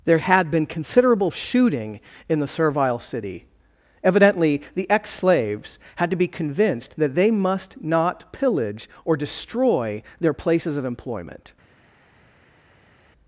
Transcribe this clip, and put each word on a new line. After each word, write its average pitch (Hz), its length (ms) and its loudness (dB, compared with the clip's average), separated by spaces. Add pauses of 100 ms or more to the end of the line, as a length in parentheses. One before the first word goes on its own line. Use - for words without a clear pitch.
There 165 140 4
had 185 300 2
been 156 160 0
considerable 202 640 2
shooting 127 680 0 (280)
in 160 120 2
the 143 80 -2
Servile 139 500 0
City; 101 480 -8 (580)
evidently 180 600 4 (100)
the 185 160 -4
ex 214 220 2
slaves 117 640 0 (200)
had 175 120 2
to 185 60 0
be 175 120 2
convinced 156 720 -2
that 151 160 0
they 180 160 2
must 190 540 -2
not 165 480 -2
pillage 123 580 -2 (140)
or 160 140 0
destroy 139 840 -2 (200)
their 160 120 2
places 165 440 -2
of 131 80 -6
employment. 117 640 -10 (1800)